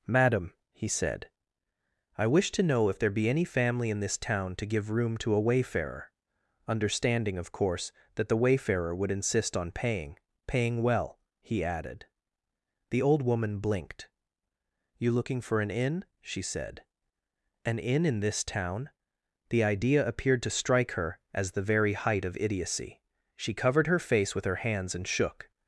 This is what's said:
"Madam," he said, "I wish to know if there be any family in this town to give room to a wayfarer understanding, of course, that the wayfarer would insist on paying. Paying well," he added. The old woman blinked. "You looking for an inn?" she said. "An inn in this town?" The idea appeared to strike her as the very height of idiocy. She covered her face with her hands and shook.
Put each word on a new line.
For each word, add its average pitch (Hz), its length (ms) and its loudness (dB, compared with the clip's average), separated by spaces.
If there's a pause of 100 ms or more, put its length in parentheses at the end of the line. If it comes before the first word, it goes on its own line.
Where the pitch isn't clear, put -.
"Madam," 113 460 2 (200)
he - 140 -6
said, 65 420 -4 (880)
"I 104 80 0
wish 147 280 4
to 208 100 2
know 120 260 4
if 95 80 -2
there 107 140 2
be 107 180 2
any 156 160 2
family 120 460 0
in 104 80 -2
this 101 180 -2
town 95 380 -2
to 104 100 -6
give 107 240 -2
room 113 300 2
to 113 140 2
a 104 80 4
wayfarer 107 720 0 (560)
understanding, 110 720 0
of 85 140 -6
course, 90 400 -2 (240)
that 107 120 -2
the 113 100 4
wayfarer 104 580 2
would 98 160 -2
insist - 440 0
on 87 160 -2
paying. 92 460 -4 (300)
Paying 120 340 0
well," 113 380 0 (220)
he 104 220 -2
added. 80 420 -6 (840)
The 123 120 0
old 143 200 4
woman 113 380 0
blinked. 101 500 -4 (880)
"You 120 140 2
looking 123 300 0
for 110 200 0
an 104 100 -2
inn?" 135 340 -2 (160)
she - 200 -8
said. - 420 -8 (800)
"An 113 140 -2
inn 131 260 0
in 117 160 0
this 104 240 -2
town?" 98 460 -6 (580)
The 113 160 2
idea 117 420 2
appeared 127 360 0
to 107 80 -4
strike 123 420 0
her 85 260 -4 (140)
as 95 200 -4
the 98 100 -4
very 107 320 2
height 104 300 0
of 90 120 -6
idiocy. - 640 -4 (340)
She - 180 -6
covered 143 340 2
her 175 120 2
face 104 360 2
with 98 100 -4
her 92 120 0
hands 98 380 -4
and 90 120 -6
shook. - 420 -2 (180)